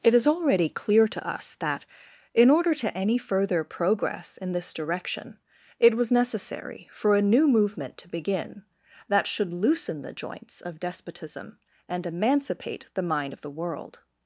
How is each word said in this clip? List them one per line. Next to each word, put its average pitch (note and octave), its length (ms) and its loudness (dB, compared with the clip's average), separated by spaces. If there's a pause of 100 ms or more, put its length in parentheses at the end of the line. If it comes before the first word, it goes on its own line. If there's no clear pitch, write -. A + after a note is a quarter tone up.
It A3+ 120 6
is A#3 120 4
already D4 400 2
clear G#3+ 400 2
to - 200 -6
us - 280 -6
that, D3 300 -4 (480)
in A#3+ 160 6
order E4 240 4
to - 240 -4
any G3+ 200 0
further F#3+ 480 0
progress F3 720 -2
in F#3 160 -6
this F3 180 -4
direction, - 640 -6 (400)
it A3+ 180 6
was A#3 160 0
necessary - 800 -2
for G#3 240 2
a G3+ 60 4
new A#3+ 260 4
movement G#3 500 0
to - 100 -16
begin F3 560 -4 (440)
that G3+ 180 2
should F3+ 260 -2
loosen F3 500 0
the C3 120 -10
joints - 480 -10
of E3 180 -10
despotism - 760 -8 (300)
and F3+ 180 -4
emancipate G#3+ 880 -2
the - 80 -2
mind D3 320 -2
of - 100 -12
the D3 100 -8
world. D#3+ 500 -8 (240)